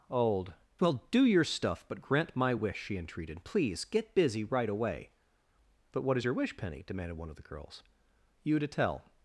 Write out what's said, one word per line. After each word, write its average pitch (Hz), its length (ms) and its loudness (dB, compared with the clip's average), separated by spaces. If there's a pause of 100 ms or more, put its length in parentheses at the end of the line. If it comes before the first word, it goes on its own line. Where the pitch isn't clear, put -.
"Old 104 440 0 (260)
well, 139 320 2
do 262 140 8
your 190 180 6
stuff - 440 -2
but - 140 -10
grant 151 340 0
my 127 200 2
wish," 107 240 -2
she - 200 -6
entreated. 82 460 -8
"Please 120 420 -2
get - 300 -4
busy 113 300 2
right 120 240 0
away." 101 420 -4 (800)
"But 135 120 -4
what 131 140 0
is 120 80 -2
your 120 120 0
wish, 269 240 -4
Penny?" 80 280 -8
demanded 87 300 -6
one 80 140 -8
of 73 60 -12
the - 60 -20
girls. - 400 -14 (640)
"You 151 160 2
to 147 80 -2
tell." 101 380 -2 (200)